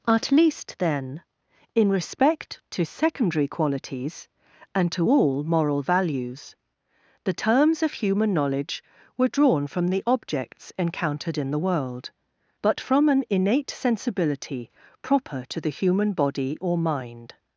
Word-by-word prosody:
At 225 +3 +3
least, 310 +2 +3
then, 145 -3 -2 0.5
in 220 -3 +5
respect 265 - 0
to - - -1
secondary 200 - 0
qualities, 140 -1 -4 0.5
and 180 -3 +1
to 175 +2 +1
all 145 - +4
moral 150 -3 +1
values, 140 -7 -1 0.7
the 190 - +1
terms 295 - +3
of 315 - +1
human 205 0 +1
knowledge 140 -2 -1 0.3
were 255 0 +4
drawn 255 - +3
from 175 +4 -1
the 190 +1 0
objects 190 - -2
encountered 165 -3 -2
in 135 -2 -2
the 150 - -1
world, 145 -8 -2 0.5
but - - +2
from 285 +3 +3
an 270 -1 +3
innate 205 +9 +2
sensibility 165 - -2 0.3
proper 260 - -1
to 165 - -4
the 155 - -2
human 195 +6 +1
body 140 -2 -1
or 175 -2 0
mind. 125 -8 -4
175 Hz, 135 wpm, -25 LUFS, 145-225 Hz, 0.7 s, in